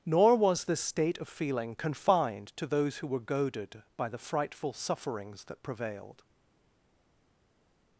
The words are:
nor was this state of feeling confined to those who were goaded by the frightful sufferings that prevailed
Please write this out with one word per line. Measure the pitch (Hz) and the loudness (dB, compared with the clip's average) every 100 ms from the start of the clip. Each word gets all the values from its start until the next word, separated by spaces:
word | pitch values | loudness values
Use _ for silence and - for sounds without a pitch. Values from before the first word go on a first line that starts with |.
nor | - 160 214 | 2 6 8
was | 240 202 175 | 8 6 4
this | - 165 | 0 -2
state | - - 160 - | 0 0 0 -2
of | - | -8
feeling | - 151 127 117 | -4 -2 -2 -4
confined | 113 156 139 - 185 131 101 104 - | -4 -4 0 4 6 4 -2 -10 -10
to | |
those | 143 147 147 - | -2 0 0 -2
who | 147 | -4
were | 127 | -4
goaded | 110 143 139 117 98 110 _ - | -2 0 0 -2 -8 -12 _ -6
by | 120 | -6
the | 113 | -6
frightful | - 151 147 - 147 | -2 -2 -2 -4 -8
sufferings | - - 170 147 110 101 98 | -4 -4 -2 -2 -6 -8 -14
that | - - | -14 -12
prevailed | - 113 113 101 101 - _ _ _ _ _ _ _ _ _ _ _ _ _ _ _ _ _ | -10 -6 -6 -6 -14 -20 _ _ _ _ _ _ _ _ _ _ _ _ _ _ _ _ _